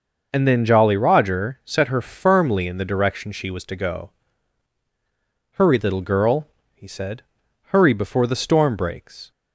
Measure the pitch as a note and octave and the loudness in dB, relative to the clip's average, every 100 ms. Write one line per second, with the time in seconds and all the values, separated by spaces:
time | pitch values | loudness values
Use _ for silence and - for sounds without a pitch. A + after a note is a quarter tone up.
0 | _ _ _ C#3 C3+ B2 A2+ A2 A2 G2 | _ _ _ 0 2 2 4 4 4 2
1 | C3 F#3 G2 F#2 G#2+ C3+ - - C3+ B2+ | 2 2 2 -4 -6 -10 -6 -2 -2 -2
2 | - - F#3 F#3+ D3+ G2 F2+ F2+ F#2+ G2 | -6 -2 2 2 2 -2 -4 -6 -4 0
3 | G2 - G#2 G2 F#2+ F#2 - F#2 F#2+ E2+ | 0 -2 -14 -10 -8 -10 -10 -6 -6 -6
4 | E2+ _ _ _ _ _ _ _ _ _ | -12 _ _ _ _ _ _ _ _ _
5 | _ _ _ _ _ - F#3+ B2 G#2 F#2+ | _ _ _ _ _ 0 2 2 0 -4
6 | F#2 G2 A2 C#3+ D3 _ _ _ G2 - | -2 0 2 0 -6 _ _ _ -20 -12
7 | F#2+ A#2+ _ _ _ _ _ G3 E3+ G#2 | -12 -12 _ _ _ _ _ 2 4 2
8 | G2+ B2+ B2 B2+ - D#3+ D3 G2+ F2 E2+ | -2 -2 -2 -4 0 2 2 -2 -6 -8
9 | _ - - _ _ | _ -20 -20 _ _